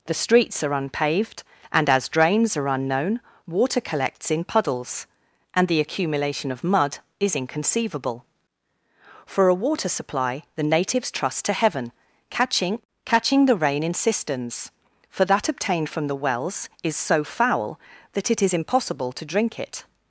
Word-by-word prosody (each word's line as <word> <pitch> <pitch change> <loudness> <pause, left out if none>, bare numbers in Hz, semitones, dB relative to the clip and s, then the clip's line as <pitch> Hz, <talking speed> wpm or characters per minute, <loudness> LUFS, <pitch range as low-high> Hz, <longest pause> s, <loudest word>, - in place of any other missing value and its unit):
The 165 - 0
streets 230 +3 +4
are 145 -1 0
unpaved; 150 +8 -1 0.3
and 155 - +4
as 130 -2 +4
drains 195 +5 +4
are 140 -1 -1
unknown, 135 - -1 0.3
water 245 +10 +2
collects 150 - -3
in 155 +2 +1
puddles, 155 - -1 0.5
and 180 0 +4
the 165 -3 +2
accumulation 145 -3 -1
of 125 -1 -9
mud 170 -5 +2 0.2
is 200 -4 +1
inconceivable. 145 - -2 1.0
For 195 -1 +3
a 180 - +6
water 245 0 -1
supply 130 -3 -3
the 155 - -3
natives 175 +11 +1
trust 135 -2 -2
to 205 - +2
heaven, 145 - +1 0.4
catching 235 -4 +1 0.2
catching 255 +4 +5
the 255 -2 +6
rain 150 -4 +1
in 170 +1 -1
cisterns, 140 - -2 0.4
for 190 - +2
that 195 +2 +3
obtained 180 - -1
from 155 -3 -4
the 140 -1 -4
wells 135 +6 -2 0.2
is 160 -3 -1
so 155 - +2
foul 240 +10 0 0.3
that 200 +3 -1
it 230 - +1
is 190 -2 +3
impossible 165 - -1
to 160 - -9
drink 205 +9 -1
it. - - -8
165 Hz, 150 wpm, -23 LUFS, 145-210 Hz, 1.0 s, a